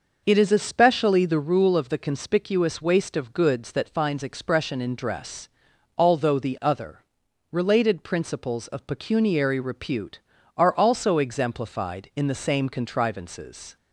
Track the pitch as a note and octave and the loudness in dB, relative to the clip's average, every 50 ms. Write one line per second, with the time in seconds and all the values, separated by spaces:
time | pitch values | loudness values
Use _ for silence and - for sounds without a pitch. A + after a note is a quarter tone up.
0 | _ _ _ _ _ G3+ G#3 G3+ G#3+ F3+ G#3 G#3 - - - - A#3 B3+ A#3+ - | _ _ _ _ _ 4 4 4 6 4 4 0 0 -4 4 6 6 6 6 4
1 | - G#3 F#3+ F#3 F#3 E3+ E3 D#3 C#3+ D#3 F3+ F#3+ F#3+ F#3+ F3+ E3 C#3+ - D#3 D3 | 2 4 4 4 4 2 0 -2 0 0 2 4 4 4 2 2 0 -2 -6 -4
2 | - D#3 C#3+ C#3 - - - G#3 _ - G3 F3+ F3 E3 - - D#3 E3+ F3+ G3 | -4 -6 -6 -6 -4 0 0 0 _ 0 -2 0 0 0 -2 -2 0 2 2 2
3 | F#3 - - E3 B2+ A2+ _ - F3 D3+ B2+ A#2+ A2+ - - C#3+ B2+ - _ E3 | 2 0 -6 -6 -6 -4 _ 2 2 2 2 0 -6 -6 -4 -4 -4 -2 _ -2
4 | D3+ D3 C#3+ C#3 C#3 B2+ - - - - E3+ D#3+ D3 - C#3+ B2+ B2 B2 B2+ - | -2 -2 -2 -4 -8 -10 -12 -10 -4 -2 0 0 0 -2 -6 -6 -4 -6 -6 -4
5 | C3 A#2 G2 D2 C2+ - - - - _ _ _ _ _ _ _ _ _ _ - | -4 -6 -6 -6 -10 -14 -16 -16 -18 _ _ _ _ _ _ _ _ _ _ 2
6 | E3+ F3 F3 D3 D3 D3+ C#3+ C3+ C3 C3+ B2+ - - D3 C#3 - A#2 D2+ D2 _ | 4 4 4 4 2 0 0 0 -2 -4 -6 -2 -2 -2 -2 -2 -6 -14 -14 _
7 | _ _ _ _ _ _ _ _ _ _ - E3+ F3+ F#3+ G#3 A#3 A#3 A3 G3 D#3 | _ _ _ _ _ _ _ _ _ _ -4 -2 2 2 4 4 4 2 0 -2
8 | _ - F#3+ E3+ D#3+ - - B2+ - B2+ A#2+ A#2 - - - C3+ _ - C#3+ _ | _ -4 -4 -4 -2 -4 -8 -6 -6 -6 -6 -6 -6 -10 -12 -12 _ -8 -10 _
9 | - - A3 A3+ A3 G#3+ F3 D3 C#3 C3+ C3+ C3 B2+ B2+ B2 _ - - C#3 A2 | -4 -2 0 2 2 2 2 2 2 2 0 -2 -4 -6 -8 _ -6 -4 -4 -4
10 | F#2+ - - - _ _ _ _ _ _ _ - E3+ F3+ - - G3 A3+ B3 - | -4 -8 -14 -20 _ _ _ _ _ _ _ 2 2 2 4 4 2 2 2 0
11 | - A3 F3 D3+ C#3 B2 - - B2+ A#2+ A#2 - A#2 - - A2+ G2 F2+ F2+ G2 | 0 0 2 2 0 -2 -2 -2 -2 -2 -2 -6 -8 -6 -6 -6 -6 -6 -6 -10
12 | G2 - _ D3 C#3+ C#3 C3 - - - C#3+ C#3 C3+ C3 - C3 A#2+ - - C3 | -12 -10 _ -2 -2 -2 -2 -2 -2 0 0 0 0 -2 -4 -6 -8 -4 -2 -2
13 | A#2+ A#2 G2+ G2 F2 - - - D2+ B1 B1 - - - - _ _ _ | -2 -2 -2 -6 -12 -12 -14 -14 -16 -16 -16 -18 -20 -20 -20 _ _ _